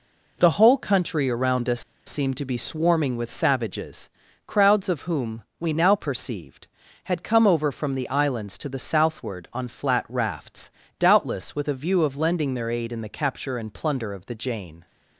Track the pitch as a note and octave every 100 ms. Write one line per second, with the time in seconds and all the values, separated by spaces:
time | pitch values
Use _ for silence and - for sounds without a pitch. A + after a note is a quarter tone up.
0 | _ _ _ _ E3+ D#3 A3+ C4+ - G3
1 | F3 D#3+ C3+ A#2+ B2+ B2+ A#2+ B2 - _
2 | - - C3+ C3 C3 A#2+ - D#3 E3+ E3
3 | C#3+ A#2+ A#2 - D#3 C3 A2 G#2 D#2 -
4 | - _ _ _ - G#3 G3+ G#3 F#3+ D#3
5 | - D#3 A#2 A2 _ _ E3+ D3+ F3 G3+
6 | D3+ B2 - G#2 C#2+ _ - _ _ _
7 | - F3 - A3+ A3 D#3+ D3 - C#3 C3
8 | B2+ C#3 D3 A#2+ G#2 - C#3 B2+ - D#3
9 | D#3+ - A2 F#2 - B2+ B2 - C#3 B2
10 | - B2 A2 D2+ - - - _ _ _
11 | F3 G#3 C#3 G2+ - - D3 C3 D#3 F#3+
12 | D3+ C#3 D#3+ F3 C#3+ B2+ A#2 A#2+ A#2 A2+
13 | G#2+ - D3 - C#3 B2 A2 - D#3 C3+
14 | A2 G2 - A2+ C3 A2+ F2+ D#2+ _ _
15 | _